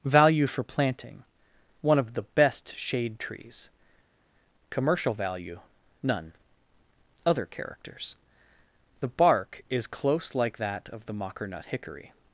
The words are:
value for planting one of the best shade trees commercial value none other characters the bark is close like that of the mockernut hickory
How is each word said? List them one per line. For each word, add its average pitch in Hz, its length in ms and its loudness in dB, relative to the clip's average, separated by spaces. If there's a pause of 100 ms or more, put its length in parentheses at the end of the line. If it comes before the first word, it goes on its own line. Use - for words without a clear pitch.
value 147 440 6
for - 160 -4
planting 127 580 -2 (600)
one 147 180 6
of 117 160 -4
the 117 80 -4
best - 520 2
shade 117 440 -4
trees - 500 -10 (1000)
commercial 135 440 0
value 92 480 -6 (420)
none 90 300 -2 (960)
other 143 180 2
characters - 720 -12 (840)
the 131 80 -2
bark 127 600 2
is 123 180 -2
close - 480 -2
like 120 260 -2
that 101 320 -4
of 110 160 -12
the 107 80 -8
mockernut 95 520 -8
hickory - 460 -10 (220)